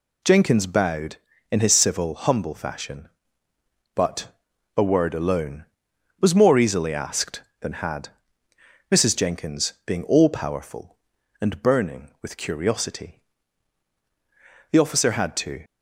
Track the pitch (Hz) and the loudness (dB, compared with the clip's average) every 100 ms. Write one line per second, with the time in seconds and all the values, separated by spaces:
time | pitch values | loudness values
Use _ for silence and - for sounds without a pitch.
0 | _ _ - 190 190 113 95 104 92 78 | _ _ 4 4 4 2 2 0 0 -4
1 | 78 - _ _ _ 110 110 - - 90 | -8 -12 _ _ _ 0 2 2 2 0
2 | 85 76 - 123 82 73 73 - - 71 | -4 -2 0 0 -2 -8 -10 -10 -14 -14
3 | - _ _ _ _ _ _ _ _ - | -18 _ _ _ _ _ _ _ _ -2
4 | 87 - - _ _ _ _ - 101 95 | -2 -2 -14 _ _ _ _ -2 2 2
5 | 85 80 87 90 73 73 - _ _ _ | 0 -2 -2 -2 -4 -12 -18 _ _ _
6 | _ _ 196 180 208 131 117 92 80 73 | _ _ 2 6 6 6 4 0 -2 -4
7 | 65 - - - _ _ 82 - 85 76 | -6 -6 -8 -10 _ _ -10 -6 -8 -8
8 | - _ _ _ _ _ _ _ _ 190 | -12 _ _ _ _ _ _ _ _ 2
9 | 120 - 90 85 80 73 - - - 87 | 2 0 -2 -4 -8 -6 -8 -8 -8 -6
10 | - 143 160 - 76 69 - - - _ | 4 6 6 2 -8 -8 -12 -16 -18 _
11 | _ _ _ _ 107 - 123 135 90 65 | _ _ _ _ -4 0 0 2 -2 -10
12 | 71 _ - - - 76 92 113 - - | -18 _ -16 -12 -8 -2 -2 -2 -6 -10
13 | 87 _ _ _ _ _ _ _ _ _ | -16 _ _ _ _ _ _ _ _ _
14 | _ _ _ _ - - _ 160 151 - | _ _ _ _ -20 -20 _ 2 2 0
15 | 123 110 87 - - 69 - _ | 0 0 -2 -4 -8 -12 -16 _